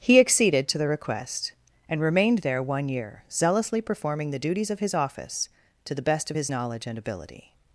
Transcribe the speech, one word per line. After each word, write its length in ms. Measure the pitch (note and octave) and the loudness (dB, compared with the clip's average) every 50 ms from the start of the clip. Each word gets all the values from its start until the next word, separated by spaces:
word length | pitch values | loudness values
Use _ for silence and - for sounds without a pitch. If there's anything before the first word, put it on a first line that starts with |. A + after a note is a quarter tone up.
He 180 | - - B3 B3+ | 6 8 8 8
acceded 480 | B3 B3 - - A#3 G3 D3 C3+ C#3 | 8 8 4 4 4 4 4 4 2
to 120 | - - D3+ | 0 -2 -2
the 80 | D3+ | 0
request 640 | D3 D3+ - - - A2 G#2+ B2+ - - - - - _ _ _ _ _ _ _ | 0 -2 -2 -2 -6 -6 -6 -6 -10 -10 -8 -8 -10 _ _ _ _ _ _ _
and 140 | - E3 D3+ | -6 -2 0
remained 380 | D#3 D#3+ D#3+ F#3 G3+ A3+ A#3+ G#3 | 0 2 4 4 4 4 2 2
there 240 | - C#3 B2+ C3 C3 | 0 0 -2 0 -2
one 260 | C3 C#3 C#3 C#3+ C#3 | -2 -2 -2 -2 -2
year, 340 | C3 B2+ A2 G#2 - - _ _ | -4 -4 -6 -8 -12 -18 _ _
zealously 500 | - - E3 E3+ F#3 A3 A3 - A3+ A3+ | -2 0 2 2 2 2 0 -2 -4 -4
performing 500 | A3+ - G#3 - - D3+ D3 D3+ D3+ D3 | -2 -4 -6 -4 -2 -4 -4 -2 -4 -4
the 80 | C#3 C3+ | -4 -4
duties 320 | C#3 D#3 F3+ G3+ G#3+ G3+ | -2 -2 -2 -2 -2 -4
of 80 | G#3 G3 | -4 -4
his 160 | G#3 G3 - | -4 -2 0
office 520 | E3 C#3+ C3+ - - - - - - - - _ _ _ _ _ _ _ | -2 -2 -2 -4 -12 -14 -10 -8 -8 -8 -8 _ _ _ _ _ _ _
to 80 | - C#3+ | -8 -8
the 80 | C#3 | -2
best 300 | B2+ D3+ D#3 D#3 - - | 0 0 0 0 -2 -4
of 60 | D3+ | -4
his 180 | D#3 C#3+ C#3 | -4 -4 -2
knowledge 360 | C#3 B2 B2 A#2+ A#2 A2+ - | -4 -4 -4 -4 -6 -8 -8
and 120 | B2 A2+ | -8 -10
ability. 580 | A2+ A2 A2+ G#2 F2 D2+ - B1 - - _ _ _ _ _ | -8 -6 -6 -8 -6 -10 -14 -16 -20 -20 _ _ _ _ _